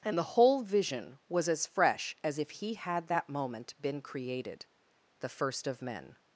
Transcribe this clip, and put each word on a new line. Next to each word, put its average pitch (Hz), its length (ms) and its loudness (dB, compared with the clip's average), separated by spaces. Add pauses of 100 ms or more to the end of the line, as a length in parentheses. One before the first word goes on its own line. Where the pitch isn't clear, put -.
And 208 140 0
the 165 160 -2
whole 254 300 8
vision 139 560 -2 (100)
was 175 180 2
as 160 200 0
fresh - 560 2
as 151 160 0
if - 220 -6
he 214 120 -4
had 175 340 -4
that 170 220 0
moment 131 500 -4
been 143 220 -4
created, 127 640 -8 (540)
the 127 100 -6
first - 380 -4
of 131 140 -6
men. 98 360 -8 (180)